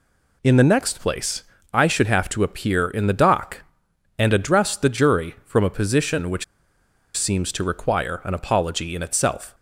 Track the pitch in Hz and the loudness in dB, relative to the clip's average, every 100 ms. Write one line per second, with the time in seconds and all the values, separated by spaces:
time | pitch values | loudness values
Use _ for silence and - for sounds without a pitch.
0 | _ _ _ _ 131 127 135 233 - - | _ _ _ _ 4 6 6 4 0 -4
1 | 92 - - - _ _ _ 113 156 - | -4 -4 -8 -10 _ _ _ 0 2 2
2 | 113 101 - - 95 - 110 90 87 - | 2 2 0 -2 -2 -2 -2 0 0 0
3 | 101 101 160 - - - _ _ _ _ | -2 2 2 2 -2 -18 _ _ _ _
4 | _ - 110 107 104 190 202 - 139 117 | _ -2 2 2 2 0 0 0 -2 2
5 | 143 95 82 - _ 117 98 - 101 135 | 2 2 -2 -14 _ 0 0 -2 0 0
6 | - 156 87 92 - _ _ _ _ _ | 0 -4 -4 -6 -8 _ _ _ _ _
7 | _ - - 95 90 - 92 - - 98 | _ -6 -2 -2 -2 -4 -4 -2 -2 -2
8 | 71 87 - 90 - 107 85 85 82 85 | -4 -8 -6 -8 0 0 0 -6 -8 -8
9 | 82 - - - - _ | -6 -2 -2 -4 -14 _